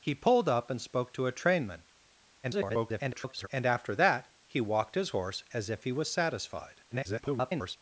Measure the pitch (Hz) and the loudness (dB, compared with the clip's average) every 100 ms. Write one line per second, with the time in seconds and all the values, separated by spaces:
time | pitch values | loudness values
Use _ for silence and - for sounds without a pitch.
0 | - 139 - 247 170 120 - 123 - 127 | -4 2 6 6 6 2 0 -6 -2 -4
1 | 123 - 127 123 170 180 110 82 - _ | -2 -2 -2 2 2 2 0 -8 -16 _
2 | _ _ _ _ 127 202 98 113 113 110 | _ _ _ _ -4 -2 0 0 0 -2
3 | 135 - 131 - - 135 123 120 - 101 | -4 -4 -10 -10 -6 0 2 2 0 4
4 | 185 127 - _ _ 143 104 107 107 185 | 4 4 -4 _ _ -2 2 2 2 -2
5 | 190 101 92 - - 120 104 107 131 127 | -2 -2 -2 -8 -8 -6 -4 -4 -4 -2
6 | 156 - 165 113 - 90 - - - 123 | -2 0 0 -2 -6 -10 -12 -20 -8 -6
7 | 110 107 - 127 131 156 92 - | -4 -4 -2 -2 -2 -2 -6 -8